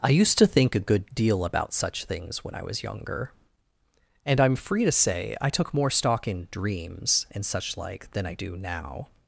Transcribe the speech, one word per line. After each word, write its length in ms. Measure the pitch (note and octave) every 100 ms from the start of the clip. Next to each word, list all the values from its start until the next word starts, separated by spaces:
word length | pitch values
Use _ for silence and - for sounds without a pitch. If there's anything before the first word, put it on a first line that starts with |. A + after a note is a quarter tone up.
"I 80 | B2+
used 300 | D3+ G#3+ -
to 80 | G3+
think 260 | - B2+
a 60 | G#2
good 340 | G2 G#2 G2+
deal 320 | - A2 G2
about 280 | E2+ D#2+ -
such 320 | - E2+ -
things 380 | - E2+ F2 -
when 120 | -
I 80 | F2+
was 180 | F2 -
younger, 500 | - - - - C3+ _ _ _ _ _ _ _ _ _
and 140 | - C3+
I'm 160 | C3
free 280 | C3 - G3+
to 80 | A3
say 460 | - - F2 G#2 -
I 120 | C#3+
took 220 | - F3
more 180 | C#3+ C#3
stock 360 | - B2+ A#2 -
in 200 | F2+ E2+
dreams 760 | F#2 G2+ F#2+ E2 E2+ - - -
and 140 | G#2
such 320 | G2+ F#2+ - -
like 340 | F#2+ F#2 -
than 140 | G#2
I 80 | F2
do 240 | F2 F#2
now. 540 | F2+ F#2 E2+ C#2 C#2 - _